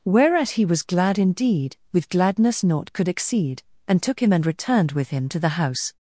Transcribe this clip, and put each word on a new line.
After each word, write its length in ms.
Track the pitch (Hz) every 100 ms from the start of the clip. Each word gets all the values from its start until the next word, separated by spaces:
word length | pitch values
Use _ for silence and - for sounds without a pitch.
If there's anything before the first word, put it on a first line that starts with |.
Whereat 480 | 190 208 302 349 269
he 140 | -
was 160 | 190 165
glad 380 | - 175 185 196
indeed, 580 | 185 180 254 175 135 - _
with 160 | 180 -
gladness 540 | 180 185 202 233 226
naught 280 | 185 156 -
could 160 | - 180
exceed; 540 | 170 - 233 143 131 _ - -
and 140 | 185
took 180 | - 262
him 140 | 226
and 120 | 175
returned 480 | 160 160 - 247 156
with 160 | 143 135
him 200 | 139 135
to 100 | 165
the 100 | 160
house. 440 | 160 143 123 - _ _